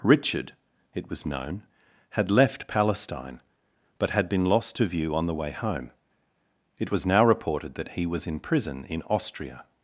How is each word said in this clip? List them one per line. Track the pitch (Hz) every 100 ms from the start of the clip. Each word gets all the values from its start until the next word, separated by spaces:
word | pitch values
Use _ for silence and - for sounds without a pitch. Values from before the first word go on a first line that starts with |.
Richard | 107 151 - 76 65 - _ _ _
it | - 85
was | 85 76
known | 71 67 98 - _ _ _ _
had | - 92
left | 107 135 - -
Palestine, | 110 107 98 - 69 65 64 _ _ _ _ _ _
but | 98
had | 104 90
been | 95
lost | 92 107 -
to | -
view | 104 87 80
on | 78 85
the |
way | 80 76
home; | - 110 76 62 _ _ _ _ _ _ _ _ _
it | 107
was | 98 95
now | 98
reported | 117 110 - 76 73
that | - -
he | - 87
was | 85 -
in | 78
prison | - 160 85 67 69
in | 82 -
Austria. | 107 - - 69 64 - _